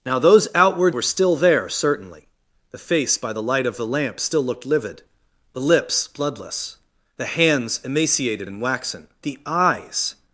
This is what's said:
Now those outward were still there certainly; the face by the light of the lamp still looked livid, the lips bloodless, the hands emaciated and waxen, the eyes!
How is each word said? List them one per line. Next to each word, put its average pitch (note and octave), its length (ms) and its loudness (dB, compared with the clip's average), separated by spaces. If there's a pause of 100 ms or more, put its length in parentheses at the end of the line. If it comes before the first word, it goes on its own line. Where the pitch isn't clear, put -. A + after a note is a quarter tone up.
Now B2+ 140 0
those F#3 360 8
outward F3+ 400 4
were - 120 -4
still F#3 320 2
there C#3+ 340 4
certainly; F#2+ 580 -4 (440)
the - 80 -16
face D3+ 380 -2
by A2+ 160 -8
the G#2+ 100 -4
light B2+ 240 0
of G#2+ 100 -4
the A2+ 100 -4
lamp C3 320 -4
still D3+ 240 -2
looked B2 220 -6
livid, C3 380 -2 (500)
the B2+ 80 -8
lips D3 460 2
bloodless, A2 720 -8 (400)
the B2+ 80 -6
hands C#3+ 600 0
emaciated C3 640 -2
and G2 140 -12
waxen, A#2+ 480 -6 (140)
the C3+ 240 -8
eyes! E3 680 -2 (200)